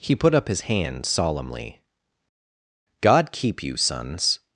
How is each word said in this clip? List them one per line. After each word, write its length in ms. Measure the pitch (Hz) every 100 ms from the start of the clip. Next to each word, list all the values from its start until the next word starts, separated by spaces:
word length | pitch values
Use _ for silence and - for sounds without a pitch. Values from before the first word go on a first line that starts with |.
He 120 | -
put 200 | 143 165
up 120 | 156 -
his 120 | 95
hand 440 | - 104 73 64
solemnly. 760 | - - 82 73 64 58 58 - _ _ _ _ _ _ _ _ _ _ _ _
"God 320 | 104 143 165
keep 320 | - 120 90
you, 140 | 71 62
sons!" 640 | - 64 62 82 - - _